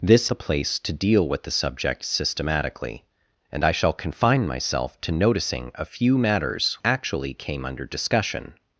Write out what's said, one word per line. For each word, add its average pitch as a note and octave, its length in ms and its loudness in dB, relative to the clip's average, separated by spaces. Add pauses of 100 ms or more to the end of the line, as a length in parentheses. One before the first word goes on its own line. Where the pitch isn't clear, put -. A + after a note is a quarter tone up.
This A2 280 6
the A2 60 0
place - 440 -2
to - 140 -6
deal F#2+ 360 4
with C#2+ 140 -2
the - 80 -10
subject C#2 540 -4
systematically, C#2+ 1000 -4 (460)
and C#2+ 120 -2
I D#2+ 80 6
shall E2+ 220 2
confine A#2 540 2
myself B1+ 540 -4
to - 100 -4
noticing E2 640 0
a D#2 100 -6
few B2 340 2
matters G#2 680 0
actually D2 500 -2
came C#2 320 -6
under C2+ 200 -6
discussion. - 680 -2 (260)